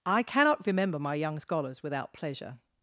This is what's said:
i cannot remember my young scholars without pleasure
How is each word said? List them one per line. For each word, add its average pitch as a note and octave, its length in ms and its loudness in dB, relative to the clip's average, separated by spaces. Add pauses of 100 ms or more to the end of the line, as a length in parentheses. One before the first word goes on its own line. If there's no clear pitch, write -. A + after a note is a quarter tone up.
i G#3 180 2
cannot D4 420 2
remember F#3+ 320 2
my C#3+ 180 -2
young D#3 240 -2
scholars C#3+ 460 -4
without C#3+ 300 -4
pleasure C#3 460 -8 (240)